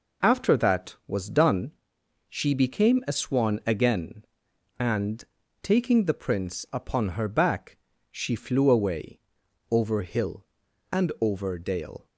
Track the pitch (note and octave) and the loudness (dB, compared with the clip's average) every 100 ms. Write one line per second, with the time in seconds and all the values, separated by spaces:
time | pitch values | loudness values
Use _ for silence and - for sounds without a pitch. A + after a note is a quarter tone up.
0 | _ _ G3 B3 - C#3 A2 F#2 - - | _ _ 2 4 4 4 4 2 -4 -20
1 | - G#2 F#2+ - D#3+ F#2+ B2+ _ _ _ | -6 -6 0 4 4 2 -4 _ _ _
2 | _ _ _ - C#3+ C3+ C3 - G#3+ B3+ | _ _ _ -4 -2 2 0 2 2 2
3 | B3+ - - C3 A2 G#2 - G#2+ B2 G2+ | 0 -6 -2 0 0 0 -2 2 2 0
4 | E2 A2 _ _ _ _ _ _ B2 G#2+ | -4 -12 _ _ _ _ _ _ -2 0
5 | G2+ A2 - _ _ _ - A#3 A#3+ A#3+ | -2 -6 -14 _ _ _ 0 0 2 0
6 | F3 D3+ - G#2 F#2 - - B2 - B2+ | 2 -2 -2 -2 -2 -8 -10 -10 -4 -2
7 | G2+ E2+ G#2+ A2+ F3 G2 - _ _ _ | -2 -2 -2 0 0 -2 -8 _ _ _
8 | _ - - A#2+ - B2+ C#3 A#2+ G2 E2 | _ -10 -6 -6 -2 2 4 4 2 -4
9 | - - _ _ _ _ _ A#2 G#2+ G#2+ | -8 -18 _ _ _ _ _ -2 0 -2
10 | F2+ B2 F#2+ - _ _ _ _ _ F#3 | -2 -4 -4 -8 _ _ _ _ _ -2
11 | F3 - A2 F#2+ G2 F2 F2+ F#2 D2 - | -2 0 -2 0 -4 -4 -4 -4 -6 -14
12 | _ | _